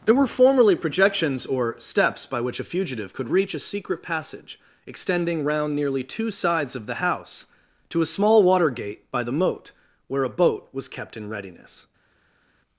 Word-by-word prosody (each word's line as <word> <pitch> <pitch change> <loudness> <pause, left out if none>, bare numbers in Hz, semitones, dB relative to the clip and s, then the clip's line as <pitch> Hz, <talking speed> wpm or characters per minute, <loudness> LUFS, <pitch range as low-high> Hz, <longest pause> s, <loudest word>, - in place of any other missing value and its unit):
There 225 - +6
were 275 0 +4
formerly 255 -5 +6
projections 165 -4 +2
or 125 -3 -2
steps - - +1
by 120 - -4
which 125 0 -3
a - - -4
fugitive 130 - -4
could 130 -3 -7
reach 190 +9 +1
a - - -5
secret 205 -1 -2
passage 160 -2 -6 0.3
extending 170 -3 0
round 150 0 -1
nearly 140 -2 -2
two 225 - -3
sides 170 - +1
of 115 -4 -8
the - - -6
house - - -2 0.4
to 165 - 0
a - - +2
small 205 +7 +6
water 180 -3 +4
gate 110 -5 -10
by 125 - -2
the 120 - -6
moat, 170 +7 -2 0.4
where 135 0 -1
a 130 - -2
boat 175 +4 0
was 135 -1 -2
kept - - -10
in 105 -1 -10
readiness. 100 -5 -10
160 Hz, 180 wpm, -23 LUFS, 130-190 Hz, 0.4 s, There